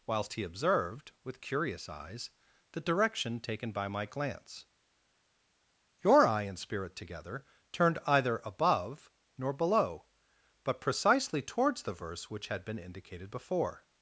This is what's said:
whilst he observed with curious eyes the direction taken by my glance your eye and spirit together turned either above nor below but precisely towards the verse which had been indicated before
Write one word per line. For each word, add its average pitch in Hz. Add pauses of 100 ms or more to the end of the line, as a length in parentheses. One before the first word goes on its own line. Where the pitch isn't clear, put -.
whilst 107
he 113
observed 107 (120)
with -
curious 131
eyes 80 (400)
the 165
direction 170
taken 113
by 101
my 101
glance - (1400)
your 262
eye 107
and 98
spirit 95
together 90 (260)
turned 170
either 127
above 117 (260)
nor 135
below 151 (580)
but -
precisely 196
towards 254
the 107
verse 85
which 107
had 92
been 110
indicated 90
before 127 (140)